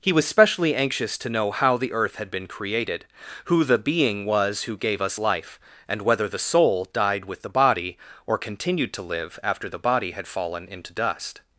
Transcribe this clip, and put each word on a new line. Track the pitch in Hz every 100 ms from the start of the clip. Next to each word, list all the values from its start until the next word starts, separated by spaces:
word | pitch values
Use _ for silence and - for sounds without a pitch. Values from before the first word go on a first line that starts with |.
He | 190
was | 160 147
specially | - 208 - 165
anxious | 127 135 - 117 -
to | 123
know | 113 104
how | - 135 123
the | 127
earth | 113 107
had | - 101
been | 95 92
created, | - 98 110 113 85 - - - -
who | - 175
the | 135 117
Being | 120 170 131 101
was | 101 104 101 104
who | -
gave | 107 113 98
us | 98 -
life, | 107 90 - - - - -
and | 107
whether | 104 110 104
the | 95
soul | - 170 151 95 92
died | 117 101 101 95
with | 92
the | 104
body, | 127 135 98 90 - - - -
or | 110
continued | - 101 175 180 117
to | -
live | 87 85 82 -
after | 107 98 98
the | 87
body | 120 123 92
had | 92 92
fallen | 101 87 87 92
into | 95 -
dust. | 98 113 82 - - _